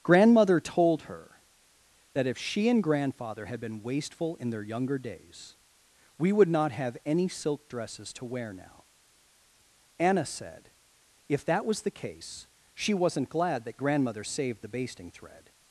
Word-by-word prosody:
Grandmother 200 0 +9
told 165 -1 +2
her 80 -1 -16 0.7
that 130 -1 0
if 125 - -3
she 210 +2 0
and 240 -2 +5
Grandfather 130 - -2
had 120 +1 -8
been 110 -2 -9
wasteful 145 +6 -4
in 120 - -5
their 110 -2 -6
younger 130 +6 -3
days, 130 - -14 0.6
we 175 +6 +2
would 205 -3 +7
not 155 -2 +2
have 125 -5 -5
any 165 +5 +2
silk 150 -4 -5
dresses 110 -3 -9
to 130 - -12
wear 120 -2 -7
now. 90 -1 -20 1.1
Anna 180 -1 +4
said - - -11 0.6
if 145 -2 -1
that 165 - +1
was 220 -3 -1
the 200 - -2
case - - -12 0.3
she 215 - 0
wasn't 170 -8 0
glad 165 -7 -1
that 115 - -11
Grandmother 130 -6 0
saved 120 -1 -4
the 110 - -12
basting 120 -7 -8
thread! - - -21
140 Hz, 155 wpm, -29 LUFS, 120-170 Hz, 1.1 s, Grandmother